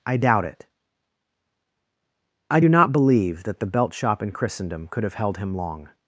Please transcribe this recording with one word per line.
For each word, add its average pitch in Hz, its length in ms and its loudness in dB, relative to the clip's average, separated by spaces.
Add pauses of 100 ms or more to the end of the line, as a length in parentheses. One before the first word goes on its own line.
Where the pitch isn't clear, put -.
I 127 120 -2
doubt 117 280 4
it. - 200 -14 (1800)
I 156 100 4
do 160 120 6
not 165 240 4
believe 113 500 2
that 104 160 -8
the 107 80 -4
belt 120 260 -2
shop 107 300 -4
in 101 80 -6
Christendom 85 560 -8
could 113 160 -6
have 101 120 -6
held 101 220 -4
him 95 180 -8
long. 78 340 -8 (180)